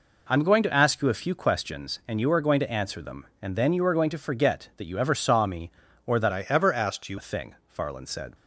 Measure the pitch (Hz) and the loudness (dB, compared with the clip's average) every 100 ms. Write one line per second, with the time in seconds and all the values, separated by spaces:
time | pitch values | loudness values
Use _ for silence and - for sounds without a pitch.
0 | _ _ - 131 160 214 202 143 143 - | _ _ 0 2 4 4 4 4 4 4
1 | 139 110 175 180 - 92 - 71 71 - | 0 0 -4 0 0 0 -4 -10 -10 -12
2 | - 110 127 165 147 139 135 113 98 - | -6 -2 2 2 2 2 0 -2 -4 -6
3 | 69 67 - _ 98 95 135 180 180 165 | -12 -14 -16 _ -4 0 2 2 2 2
4 | 160 156 - 120 135 - - _ 85 92 | 0 -2 -6 2 2 2 -10 _ -6 -2
5 | 135 139 - 117 104 87 85 _ _ _ | 0 0 4 4 2 -2 -10 _ _ _
6 | - 117 107 95 - 147 190 123 101 - | -2 0 0 -2 0 2 2 0 -2 -4
7 | - 98 - 95 58 - _ - 76 67 | -10 -12 -6 -8 -8 -18 _ -8 -6 -8
8 | 65 - 65 - | -10 -10 -10 -14